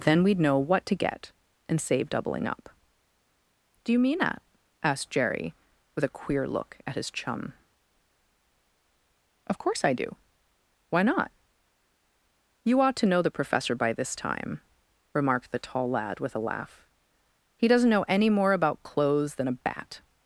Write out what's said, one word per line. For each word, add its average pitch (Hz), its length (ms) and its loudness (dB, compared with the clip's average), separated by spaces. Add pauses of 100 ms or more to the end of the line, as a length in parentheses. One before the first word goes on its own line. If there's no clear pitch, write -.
Then 165 220 4
we'd 196 160 2
know 143 180 4
what 151 300 0
to 202 80 0
get - 360 -4 (380)
and 160 100 0
save 143 300 -2
doubling - 400 -4
up." - 220 -8 (1120)
"Do - 80 -2
you 240 80 4
mean 269 220 2
that?" - 240 -2 (400)
asked 143 260 -2
Jerry, - 460 -2 (400)
with 143 100 0
a - 140 -8
queer 139 280 -2
look - 380 -6
at 143 100 -8
his - 140 -6
chum. - 460 -8 (1900)
"Of - 100 -2
course - 260 -2
I 143 120 2
do. - 220 -8 (760)
Why 170 100 2
not?" 285 300 0 (1300)
"You 247 160 4
ought 269 180 4
to 226 100 2
know 175 160 4
the 170 160 -2
professor 135 360 -2
by 117 160 0
this - 240 -4
time," - 460 -6 (540)
remarked 135 360 0
the 123 60 -4
tall 127 320 -4
lad 107 300 -4
with - 160 -8
a 110 100 -4
laugh. 104 400 -8 (720)
"He 233 100 2
doesn't 240 220 6
know 208 160 4
any 202 240 4
more 196 240 4
about 170 300 0
clothes 147 520 0
than 131 120 -2
a 127 100 -2
bat!" - 460 -10 (240)